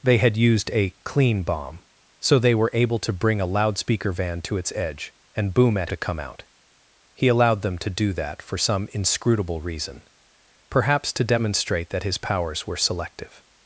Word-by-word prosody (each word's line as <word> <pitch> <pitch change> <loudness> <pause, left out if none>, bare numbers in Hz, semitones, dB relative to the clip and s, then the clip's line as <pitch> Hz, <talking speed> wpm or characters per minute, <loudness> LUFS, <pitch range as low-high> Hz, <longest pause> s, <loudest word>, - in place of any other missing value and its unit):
They 125 -2 +6
had 115 -2 +3
used 115 -3 +3
a 100 -5 0
"clean" 120 -9 +2
bomb. 75 -6 -5 0.4
So 140 - +5
they 120 -1 +4
were 110 +1 +2
able 115 0 +2
to 115 - -2
bring 105 +2 +1
a 95 - -1
loudspeaker 105 +1 0
van 85 -2 -4
to 105 - -3
its 90 -2 -3
edge - - -6 0.2
and 100 -3 -2
boom 125 -3 +5
at 90 -4 -2
to - - -4
come - - -5
out. - - -11 0.7
He 130 - +2
allowed 120 -4 +4
them 95 -4 -3
to 105 - -4
do 100 +2 -1
that - - -6
for - - -7
some 100 +2 +1
inscrutable 100 -3 +1
reason; 80 -2 -8 0.6
perhaps 145 0 +2
to 125 - 0
demonstrate 110 -7 0
that 95 - -4
his 95 -2 -1
powers 85 -7 -3
were - - -5
selective. - - -3
105 Hz, 185 wpm, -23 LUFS, 90-115 Hz, 0.7 s, They